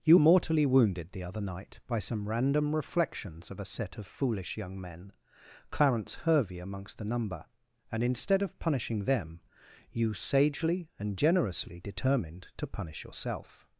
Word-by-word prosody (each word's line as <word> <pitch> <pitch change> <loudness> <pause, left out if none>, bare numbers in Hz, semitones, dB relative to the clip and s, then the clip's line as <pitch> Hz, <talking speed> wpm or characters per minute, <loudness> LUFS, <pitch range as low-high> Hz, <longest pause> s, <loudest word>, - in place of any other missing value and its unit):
You 165 +2 +9
mortally 160 -1 +5
wounded 105 - +3
the 90 -1 -7
other 95 +5 -6
night 95 -1 -8
by 115 -2 0
some 105 -1 -1
random 140 +6 +1
reflections 130 - -3
of - - -9
a - - -5
set - - -1
of 105 - -8
foolish 110 -5 -2
young 95 -2 -7
men 90 +1 -11 0.6
Clarence 130 -5 +1
Hervey 140 - +2
amongst 95 +2 -8
the 110 - -8
number; 105 -7 -3 0.4
and 115 +1 -1
instead 135 +11 +3
of 200 - -3
punishing 120 -9 -1
them, 85 -10 -1 0.5
you 115 -2 0
sagely 150 - +3
and 100 -1 -4
generously 115 - +2
determined 100 -5 -2
to - - -4
punish 80 -6 -7
yourself. - - -4
110 Hz, 150 wpm, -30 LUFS, 95-145 Hz, 0.6 s, You